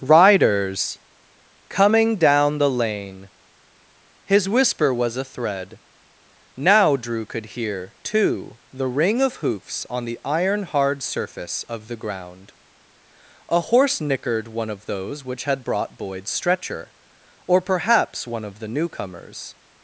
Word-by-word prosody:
"Riders... 130 Hz, -, +6 dB, 0.7 s
coming 225 Hz, +3 st, +4 dB
down 145 Hz, -3 st, +4 dB
the 145 Hz, -1 st, +3 dB
lane." 100 Hz, -5 st, -4 dB, 1.0 s
His 200 Hz, -1 st, +3 dB
whisper 230 Hz, -, +3 dB
was 120 Hz, -1 st, -1 dB
a 130 Hz, -, -3 dB
thread. 105 Hz, -8 st, -7 dB, 0.8 s
Now 190 Hz, +1 st, +6 dB
Drew 115 Hz, -4 st, -5 dB
could 110 Hz, +1 st, -9 dB
hear, 100 Hz, -5 st, -5 dB
too, 215 Hz, -, -1 dB, 0.2 s
the 130 Hz, 0 st, -3 dB
ring 170 Hz, -, +1 dB
of 270 Hz, -2 st, +1 dB
hoofs 100 Hz, -4 st, -4 dB
on 125 Hz, -1 st, -4 dB
the 115 Hz, 0 st, -6 dB
iron 185 Hz, +8 st, 0 dB
hard 140 Hz, -5 st, 0 dB
surface 85 Hz, -, -4 dB
of 115 Hz, -2 st, -9 dB
the 120 Hz, 0 st, -7 dB
ground. 95 Hz, -3 st, -10 dB, 0.9 s
A 170 Hz, +1 st, +2 dB
horse 250 Hz, -, +3 dB
nickered 120 Hz, -6 st, -2 dB
one 115 Hz, -1 st, -5 dB
of 105 Hz, 0 st, -11 dB
those 100 Hz, +10 st, -6 dB
which 125 Hz, -1 st, -7 dB
had 135 Hz, -2 st, -2 dB
brought -, -, -4 dB
Boyd's 95 Hz, +2 st, -6 dB
stretcher, 180 Hz, +1 st, -2 dB, 0.5 s
or 180 Hz, 0 st, +4 dB
perhaps 190 Hz, -, +1 dB
one 115 Hz, -2 st, -6 dB
of 105 Hz, +1 st, -13 dB
the 110 Hz, -1 st, -8 dB
newcomers. 110 Hz, -, -7 dB
130 Hz, 135 wpm, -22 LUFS, 110-175 Hz, 1.0 s, Riders